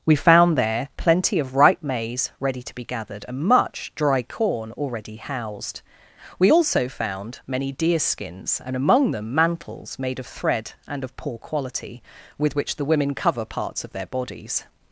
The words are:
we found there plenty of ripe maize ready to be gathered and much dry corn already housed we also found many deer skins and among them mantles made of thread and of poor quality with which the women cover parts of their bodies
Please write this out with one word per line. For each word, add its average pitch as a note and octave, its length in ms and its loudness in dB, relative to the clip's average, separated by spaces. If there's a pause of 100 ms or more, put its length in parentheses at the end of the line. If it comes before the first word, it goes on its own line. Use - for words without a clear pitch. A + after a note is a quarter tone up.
we D#3 120 6
found E3+ 420 6
there A2+ 400 0
plenty F3+ 400 2
of C3 160 -2
ripe C#3+ 300 6
maize B2 560 -4
ready C3 240 -2
to - 100 -12
be B2 100 -8
gathered A2 440 -6
and C3 180 -4
much - 500 2
dry C#3 280 4
corn A#2 500 -2
already A#2 440 -6
housed A2+ 640 -8 (580)
we G3+ 140 8
also C#4 360 4
found G#2+ 600 -6
many C3+ 240 -2
deer D#3+ 280 2
skins - 640 -4
and B2+ 120 -4
among F#3+ 360 4
them A2 220 -4
mantles D3 640 -2
made C3 220 -4
of B2+ 80 -8
thread B2 460 -2 (140)
and C#3+ 160 -6
of - 140 -10
poor A#2+ 220 -6
quality - 640 -8 (340)
with D3 180 0
which - 200 -2
the C#3+ 100 -4
women C#3+ 300 2
cover B2 300 0
parts - 380 -6
of - 100 -12
their F#2+ 140 -6
bodies A2+ 580 -6 (260)